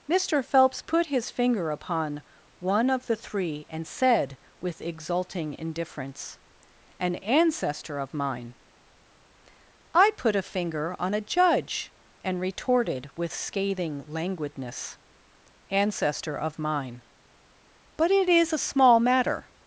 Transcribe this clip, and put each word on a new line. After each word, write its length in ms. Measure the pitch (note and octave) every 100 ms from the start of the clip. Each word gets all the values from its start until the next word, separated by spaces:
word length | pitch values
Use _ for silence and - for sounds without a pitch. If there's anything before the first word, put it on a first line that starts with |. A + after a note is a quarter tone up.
| -
Mister 360 | F#4 - D4
Phelps 380 | - C4+ C4 -
put 260 | - E4 E4
his 220 | C#4 -
finger 400 | - B3 A3+ E3
upon 520 | D3+ - E3 D#3 D3 - - _ _
one 300 | F3+ G3+ B3+
of 160 | C4
the 100 | -
three 500 | A3 - G3+ F3 D3+ -
and 180 | D#3+ D#3+
said, 500 | - B3+ G#3+ C3+ C#3 - _
with 220 | F3+ -
exulting 720 | E3+ D#3+ D3+ F3+ F3+ F#3 D#3
indifference: 880 | - E3 D#3+ E3 - C3+ C#3 - - _ _ - _ _ _
"An 180 | F3+ F3
ancestor 800 | G3 C#4 E4+ - D#3+ D3 - C#3+
of 160 | C3+
mine." 400 | D3+ C#3 B2+ A#2+ B2 _ _ _ _ _ _ _ _ - - _ _ _
I 200 | E4 G#4 G#4+
put 200 | A#3 G3+
a 60 |
finger 540 | - F#3 F3 D#3 D#3+ -
on 140 | F#3
a 80 | G#3
judge 720 | G#3 F4+ F4+ A#3 D3 - - _ _ _
and 160 | F#3+ F#3
retorted 720 | F#3 - - B3 G3+ C3 C3+ -
with 160 | E3+
scathing 720 | - - G3+ G3 F#3 E3+ C#3+ C3+
languidness: 920 | D#3+ F3 F3+ D3 - B2+ - - - _ _ _ _ _ _ _
"Ancestor 680 | G3 G#3 - D3+ D3 - C#3+
of 220 | D#3 -
mine. 420 | D3+ D3 C3 A#2+ - _ _ _ _ _ _ _ _ -
But 160 | E4+
it 160 | G4 F4
is 240 | E4+ E4
a 60 | D#4
small 420 | - C4+ C4 A#3
matter. 480 | A#3+ B3+ G#3+ G#2 - _